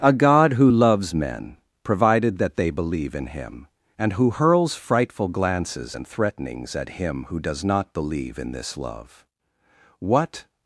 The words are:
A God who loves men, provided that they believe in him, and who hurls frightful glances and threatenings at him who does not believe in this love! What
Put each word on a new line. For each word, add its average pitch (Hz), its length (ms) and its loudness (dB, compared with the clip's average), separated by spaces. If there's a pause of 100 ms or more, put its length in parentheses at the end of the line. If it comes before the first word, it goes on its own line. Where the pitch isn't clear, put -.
A 139 100 6
God 143 400 6
who 127 180 6
loves 110 440 4
men, 62 440 -4 (260)
provided 110 540 2
that 98 180 -2
they 85 140 0
believe 82 440 -4
in 67 140 -6
him, 64 400 -12 (300)
and 107 160 -2
who 120 160 2
hurls 165 440 2
frightful 117 540 -2
glances 90 680 -4
and 62 160 -12
threatenings 64 680 -6
at 69 160 -6
him 73 380 -6
who 85 100 -6
does 76 260 -6
not 98 280 0
believe 73 440 -6
in 62 140 -8
this 62 260 -10
love! 57 480 -12 (760)
What 127 460 -2 (200)